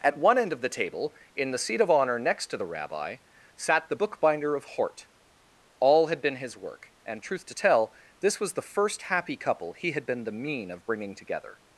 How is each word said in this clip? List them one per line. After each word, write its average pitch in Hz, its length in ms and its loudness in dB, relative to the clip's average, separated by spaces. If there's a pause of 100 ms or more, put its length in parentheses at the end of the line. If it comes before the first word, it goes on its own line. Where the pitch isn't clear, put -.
At 147 160 2
one 208 220 6
end 220 120 0
of 131 100 -4
the 123 80 -2
table, 110 460 -4 (200)
in 135 160 -2
the 123 80 -2
seat 220 200 -2
of 196 120 6
honor 131 260 4
next 147 300 -2
to - 100 -6
the 101 80 -4
rabbi, 78 520 -6 (380)
sat 160 320 0
the 147 80 -2
bookbinder 151 640 2
of 139 100 -6
Hort. - 440 -4 (720)
All 151 260 6
had 165 140 -4
been 139 160 0
his 123 200 -10
work, 92 360 -14 (120)
and, 110 160 -8
truth - 260 -8
to - 80 -16
tell, 127 380 4 (280)
this 202 180 0
was 202 140 -4
the - 80 -4
first - 420 -2
happy 170 340 -2
couple 87 360 -4
he 175 180 -4
had 139 160 -6
been 123 160 -4
the 110 80 -6
mean 117 400 -6
of 90 140 -12
bringing 107 320 -4
together. - 420 -8 (180)